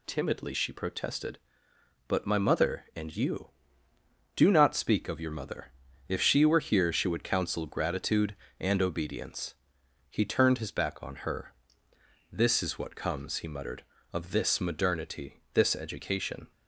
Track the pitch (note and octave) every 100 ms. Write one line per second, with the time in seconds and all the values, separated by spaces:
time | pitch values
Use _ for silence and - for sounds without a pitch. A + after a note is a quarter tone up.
0 | - - E3+ - D3 - - - F2+ -
1 | - - C2 - _ _ _ _ _ _
2 | _ F#2+ G2+ G#2 G2+ E3 C2 D#2 - -
3 | D#2+ E2 C#3+ C#3 - _ _ _ _ _
4 | _ _ _ - F#3 F3 D3 - - G2+
5 | - E2 D#2 D#2 C#2 - - - - -
6 | - F#2 - C#3+ D3+ D#3+ - G2+ F2 -
7 | F#2+ E2+ - F#2+ F2 - D#2+ - D#2+ F#2
8 | - G#2+ G#2 - - _ F#2 G2 F#2 D#2
9 | D#2 A#1+ C2 - - - _ _ _ _
10 | _ - G#2+ - C3 A#2+ A2 - D#2 -
11 | - C#2 - C#2+ - _ _ _ _ _
12 | _ _ _ F2+ A#2 - E2 - - -
13 | F#2 C#2+ C2+ - E2 C#2+ B1+ - _ _
14 | _ F2 F2 G2+ F#2 - F2 D#2+ F#2 E2
15 | D#2 - C#2 - _ - G#2+ - - D2
16 | - G2 - - - _